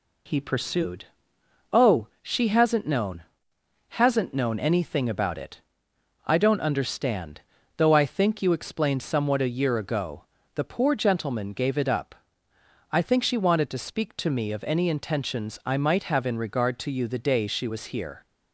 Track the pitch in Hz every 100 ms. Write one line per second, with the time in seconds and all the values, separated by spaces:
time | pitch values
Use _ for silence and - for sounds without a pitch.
0 | _ _ - 147 - 131 - 180 92 90
1 | - _ _ _ _ _ _ 220 247 139
2 | - _ - - 226 220 233 233 151 135
3 | 101 87 - _ _ _ _ _ _ -
4 | 247 233 - 135 120 110 147 175 170 151
5 | 123 104 98 71 69 - _ _ _ _
6 | _ _ - 165 214 214 156 139 131 -
7 | 131 101 80 73 _ _ _ - 160 151
8 | 143 - 208 214 185 165 - - 147 135
9 | - 151 143 139 131 123 135 117 101 110
10 | 85 73 _ _ _ - - - 269 269
11 | 208 185 147 117 101 101 131 139 135 117
12 | - - _ _ _ _ _ _ _ 156
13 | 170 254 - 240 180 165 147 131 - -
14 | 220 - 165 131 107 107 - 160 175 151
15 | - 151 131 120 107 - - 135 147 185
16 | - 143 127 117 113 127 123 123 - 131
17 | 117 123 143 127 104 - 120 110 - 120
18 | 80 - _ _ _